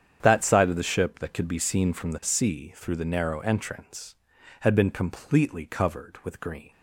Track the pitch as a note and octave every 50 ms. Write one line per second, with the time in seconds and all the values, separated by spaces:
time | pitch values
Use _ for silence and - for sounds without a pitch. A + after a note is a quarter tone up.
0 | _ _ _ _ - A2 A2 G#2+ - - A#2 G2 G2 F2+ F2 E2+ E2 - - -
1 | F#2 E2+ - - - - - - F#2 E2+ F2+ E2 - - - F#2+ F#2 F2+ E2+ -
2 | - E2+ D#2+ D#2+ - - - - B2+ G#2+ E2 C#2 C2+ - - - - - F2 E2
3 | E2 E2 F2 F2 E2+ D#2+ D#2 D#2 - A2 A2 G2+ - - - - - _ - -
4 | - - _ _ _ _ _ _ - - - _ - A2 G#2 G#2+ G2+ F#2+ - -
5 | F#2 E2+ - - - - C#3+ D3+ - - - E2+ D2+ - - - G2 F2 - C2+
6 | - - - - _ F2+ - - - F2 D#2+ D2 - - _ _